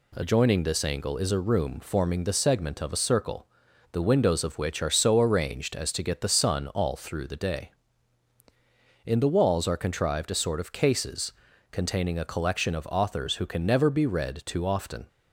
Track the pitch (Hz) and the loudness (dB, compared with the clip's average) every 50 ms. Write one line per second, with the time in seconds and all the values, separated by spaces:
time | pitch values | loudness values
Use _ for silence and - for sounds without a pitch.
0 | _ _ - - 90 85 113 113 123 123 104 92 80 78 78 - - 76 71 69 | _ _ -8 -8 -2 2 4 4 6 6 4 4 2 0 -2 0 -2 -2 -2 -2
1 | 71 76 69 - 92 92 101 95 90 104 117 95 76 69 64 76 - - - 101 | -4 -4 -2 -2 0 0 0 0 2 2 2 2 2 0 -4 -8 -8 -2 0 2
2 | 90 87 87 90 87 101 95 - - 147 135 104 87 73 69 - - 73 - - | 2 2 0 0 -2 -2 -2 0 2 2 2 2 -2 -6 -6 -6 -6 -6 -4 -4
3 | - - 127 107 - - - - - _ _ _ _ _ _ _ _ _ - 85 | 0 0 0 0 0 -4 -10 -10 -12 _ _ _ _ _ _ _ _ _ -4 0
4 | 85 101 131 143 117 95 82 80 - 80 - - 73 78 - - - 78 - - | 2 4 4 6 6 4 2 2 -2 -4 -4 -4 -4 -4 -4 -4 -2 0 0 4
5 | - 117 110 117 117 117 107 90 76 67 - 64 - - - - 80 - - - | 4 6 6 6 6 6 4 2 2 0 -4 -8 -8 -8 -8 -6 -6 -4 -4 -4
6 | 87 90 85 - - 101 - - - 117 78 71 71 67 - 98 92 71 69 - | -2 -2 -2 -2 -2 0 2 2 2 2 2 0 -2 -4 -2 -2 -2 -2 -2 -6
7 | - - - 78 65 - 71 73 - 95 80 - - - _ _ _ _ _ _ | -10 -8 -8 -8 -6 -8 -6 -4 -2 -2 -2 -4 -6 -12 _ _ _ _ _ _
8 | _ _ _ _ _ _ _ _ _ - _ _ _ _ _ _ _ _ _ _ | _ _ _ _ _ _ _ _ _ -20 _ _ _ _ _ _ _ _ _ _
9 | _ 113 117 120 131 143 160 202 180 101 87 85 90 95 87 - - 92 87 - | _ 0 2 4 4 4 4 4 4 4 4 2 2 0 -2 0 -2 -4 -2 0
10 | 92 78 73 76 78 - 92 - - 87 80 76 87 - - - - 143 127 - | 0 0 0 -2 -4 -4 -4 -2 -2 -2 -2 -4 -6 -8 -2 2 2 2 2 2
11 | - - - - - - - _ _ _ _ _ _ _ - - 90 - - 95 | -2 -6 -6 -8 -8 -8 -10 _ _ _ _ _ _ _ -4 -4 -2 0 0 0
12 | 90 87 85 85 80 - - 90 82 87 92 - - 101 85 80 73 - - 92 | 0 0 0 -2 -4 -4 -4 -2 0 0 0 0 -2 -2 -2 -4 -6 -2 0 0
13 | 104 101 - 78 65 71 - - 92 - - 85 85 95 120 131 147 151 139 156 | 0 0 -2 -6 -4 -4 -4 -4 -4 -4 -2 -2 0 2 2 4 2 2 2 0
14 | 151 131 92 82 67 64 67 - - - - 85 85 95 98 95 - - - 57 | 0 0 0 -2 -2 -4 -6 -10 -12 -6 -4 -2 -2 0 -2 -2 -4 -8 -12 -12
15 | 58 - _ _ _ _ | -12 -16 _ _ _ _